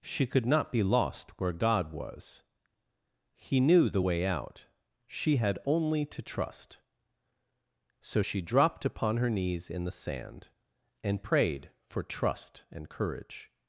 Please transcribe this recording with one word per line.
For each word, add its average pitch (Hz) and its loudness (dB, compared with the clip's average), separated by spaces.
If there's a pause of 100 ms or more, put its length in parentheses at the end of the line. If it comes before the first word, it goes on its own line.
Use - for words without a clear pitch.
She - -2
could 120 2
not 139 2
be 117 2
lost 98 0
where 90 0
God 90 2
was. 73 -10 (880)
He - 0
knew 147 6
the 98 2
way 90 2
out. 82 -4 (400)
She - 0
had 104 0
only 156 2
to - -10
trust. - -8 (1200)
So - 0
she 101 0
dropped 131 0
upon 113 -2
her 120 0
knees 90 -2
in 87 -4
the 87 -2
sand 58 -8 (540)
and 101 -2
prayed 90 0 (160)
for - -4
trust - -4
and 78 -10
courage. - -6 (180)